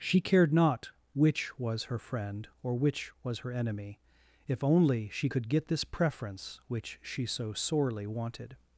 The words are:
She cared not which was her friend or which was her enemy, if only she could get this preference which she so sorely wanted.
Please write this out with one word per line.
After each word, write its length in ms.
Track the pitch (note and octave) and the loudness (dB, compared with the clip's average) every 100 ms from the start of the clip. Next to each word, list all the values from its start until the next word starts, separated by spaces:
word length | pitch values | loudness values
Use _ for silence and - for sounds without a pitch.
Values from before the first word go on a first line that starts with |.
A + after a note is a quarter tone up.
She 160 | - F#3 | 4 2
cared 320 | - F#3 E3 | 4 4 6
not 380 | D#3+ E3 B2 - _ _ | 6 4 2 -8 _ _
which 460 | C#3 D3+ D3 - - | 4 4 4 -6 -4
was 240 | A#2+ A2+ | -4 -2
her 160 | - A#2+ | -4 -6
friend 480 | - A#2+ G2+ G#2 A2 _ | -4 -6 -4 -6 -10 _
or 100 | C3 | -4
which 380 | B2 D3 - - _ | 2 2 0 -12 _
was 160 | B2+ A#2 | -8 -6
her 120 | B2+ | -6
enemy, 480 | B2 A#2 G#2 G2+ G#2 _ _ _ _ - | -4 -4 -4 -8 -14 _ _ _ _ -6
if 160 | C3 | -2
only 460 | C#3 E3+ D#3+ A#2+ G#2+ | 4 6 6 2 -4
she 200 | - C3+ | -2 -2
could 220 | C3 A2+ | -2 0
get 180 | D3+ - | -2 0
this 160 | E3 | -4
preference 760 | - - E3 - G#2+ F#2+ - - _ | -4 0 -2 0 -10 -8 -14 -16 _
which 320 | A#2+ - - | -6 -6 -14
she 240 | - - A#2+ | -10 -6 -4
so 260 | - A2 | -4 -4
sorely 540 | G#2+ - D#3 C3+ A2 G2+ | -4 -2 0 0 -2 -4
wanted. 480 | A2+ A#2 - A2+ B2+ _ | -4 -4 -8 -14 -16 _